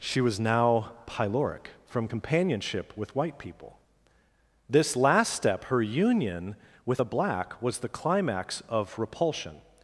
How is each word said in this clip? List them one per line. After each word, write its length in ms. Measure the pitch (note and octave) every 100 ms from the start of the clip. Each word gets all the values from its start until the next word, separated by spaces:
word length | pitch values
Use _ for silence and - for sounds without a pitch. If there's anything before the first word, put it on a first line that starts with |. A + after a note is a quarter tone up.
She 160 | - C3
was 200 | B2 G2+
now 540 | A2 A#2 A#2+ A#2 G#2+ -
pyloric 600 | - - G#2 A#2+ A#2+ D#2+ - -
from 220 | _ B2+
companionship 920 | A2+ A#2 - D#3+ F#3 G#2+ - G2 - -
with 200 | G#2 C3
white 200 | D#3+ -
people; 440 | F#2 - - - _ _ _ _ _ _ _ _ -
this 260 | C#3 D#3
last 380 | B2 C3+ F3+ A3+
step 320 | - A2 F#2
her 180 | - B2+
union 720 | A2 B2 A3 A#3 A2+ F2 F2+ G#2 - -
with 180 | - B2+
a 60 |
black 560 | A#2 A#2+ F#3+ F#2+ F#2 -
was 180 | B2 -
the 80 | A#2+
climax 760 | - D#3 F#3+ F3 F#2 F#2 - -
of 320 | A2+ G2+ -
repulsion. 640 | A2 - E3 - E2+ D2+ - _